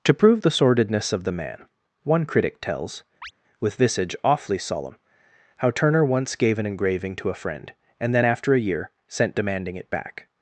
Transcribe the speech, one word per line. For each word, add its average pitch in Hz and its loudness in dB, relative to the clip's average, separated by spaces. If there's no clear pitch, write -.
To 143 6
prove 220 6
the 170 2
sordidness 113 2
of 92 -4
the 95 0
man, 76 -10
one 160 0
critic - 0
tells, - -8
with 107 -4
visage 101 0
awfully 120 0
solemn, 69 -8
how 127 2
Turner 156 2
once 131 -2
gave 110 2
an 104 -4
engraving 95 -2
to - -4
a 87 -4
friend - -10
and 120 -2
then, 120 4
after 120 2
a 131 4
year, 92 -2
sent - -2
demanding 95 -4
it - -12
back. - -8